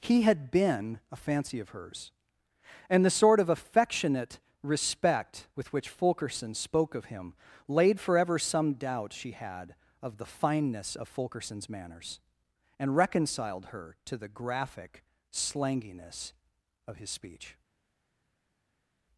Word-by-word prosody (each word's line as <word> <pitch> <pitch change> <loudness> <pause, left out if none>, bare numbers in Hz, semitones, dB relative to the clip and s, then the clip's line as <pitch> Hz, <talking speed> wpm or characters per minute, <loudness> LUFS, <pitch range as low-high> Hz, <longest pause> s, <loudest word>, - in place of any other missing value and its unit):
He 240 -1 +5
had 165 -12 +4
been 115 - +1
a - - -11
fancy 145 -4 -3
of 105 - -11
hers; - - -13 0.8
and 185 0 +6
the 185 - +6
sort 215 +4 +8
of 190 -4 +3
affectionate 165 - +1 0.2
respect 150 +1 0
with - - -9
which - - -3
Fulkerson 145 -10 -1
spoke 160 +4 0
of 120 - -7
him 90 -2 -13 0.3
laid 175 +8 +5
forever 175 -3 +3
some 155 0 +1
doubt 125 -5 -6
she 125 - -9
had 90 -4 -12 0.3
of 125 -5 -10
the 115 - -11
fineness 140 - -2
of - - -10
Fulkerson's 115 -6 -8
manners 90 -5 -12 0.6
and 135 0 -1
reconciled 150 - +1
her 80 -3 -14
to 130 - -7
the 105 -3 -12
graphic 125 +5 -7 0.3
slanginess 110 - -4 0.5
of - - -13
his - - -9
speech. - - -12
135 Hz, 130 wpm, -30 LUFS, 110-170 Hz, 0.8 s, sort